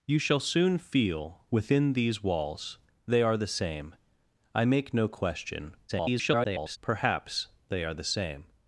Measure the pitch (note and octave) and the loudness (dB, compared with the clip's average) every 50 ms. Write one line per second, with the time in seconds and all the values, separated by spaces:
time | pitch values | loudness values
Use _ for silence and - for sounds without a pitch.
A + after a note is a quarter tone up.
0 | _ - D3 D#3 - - D3 C#3+ - - - E3 F3 F#3 F#3 E3+ - - - C#3 | _ 2 0 0 2 2 0 0 0 0 2 2 4 4 2 0 -4 0 2 2
1 | A2+ F#2+ E2 D#2 D2+ D#2+ - - _ _ A#2+ A2 G#2 - C#3 C#3+ D3 C#3+ C3+ B2+ | 2 2 0 -2 -6 -10 -12 -18 _ _ 0 0 4 4 4 4 4 2 2 2
2 | A#2 A#2 A2 G2+ G2+ F#2+ F2 D#2+ D2 D2 D#2 - - - - - _ _ _ _ | 0 0 -2 0 0 0 0 0 -2 -4 -6 -8 -10 -14 -14 -16 _ _ _ _
3 | _ - A#2+ A#2+ A#2 A2+ A2+ G#2+ G#2+ G2 - - G2 E2+ D#2 D2+ D2 D#2 - _ | _ 2 2 4 4 4 2 0 0 -4 -2 -4 -2 -4 -4 -6 -10 -12 -16 _
4 | _ _ _ _ _ _ _ _ _ _ _ A2 A#2 B2 C3+ C#3+ C3+ - - A#2 | _ _ _ _ _ _ _ _ _ _ _ 2 2 4 4 2 0 0 0 0
5 | A2 G#2+ - - G2+ F2 D#2+ - - - - D#2 D2+ D#2 - - _ - - F#2+ | 0 0 0 -2 -2 -2 -2 -4 -10 -10 -10 -10 -10 -12 -14 -20 _ -6 -4 -2
6 | - B2 B2 A#2+ - - D3+ A#2+ A#2+ G#2+ F#2+ E2+ D2+ - - - - - A2+ - | 0 0 0 0 0 2 2 2 2 0 -2 -4 -6 -8 -10 -8 -4 -4 -2 0
7 | - B2 F#2+ D#2 - - - - - - - _ _ _ G2 F2+ E2 D#2+ D#2+ D#2 | 0 0 0 0 -4 -6 -8 -8 -8 -10 -14 _ _ _ -4 -2 -2 -2 -4 -6
8 | E2 - - A2 F#2+ D#2+ C#2+ C#2+ - - _ _ _ | -4 -4 -4 -2 -4 -4 -6 -10 -14 -20 _ _ _